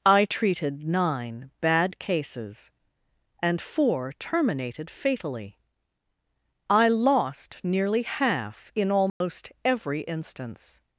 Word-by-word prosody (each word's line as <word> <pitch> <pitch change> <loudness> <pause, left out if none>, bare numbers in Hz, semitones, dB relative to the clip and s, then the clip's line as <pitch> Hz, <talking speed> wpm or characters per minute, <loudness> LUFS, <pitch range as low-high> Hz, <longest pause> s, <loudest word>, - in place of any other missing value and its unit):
I 200 +1 +8
treated 175 -9 0
nine 135 -7 -2
bad 165 +3 +3
cases, 125 - -4 0.7
and 170 0 +1
four 135 - 0
terminated 155 - -2
fatally; 140 - -4 1.1
I 215 +3 +7
lost 230 - +2
nearly 195 +5 +1
half 130 - -2
in 200 -2 +1
almost 190 -3 0
every 185 - 0
instance. 155 -8 -8
175 Hz, 95 wpm, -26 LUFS, 135-210 Hz, 1.1 s, I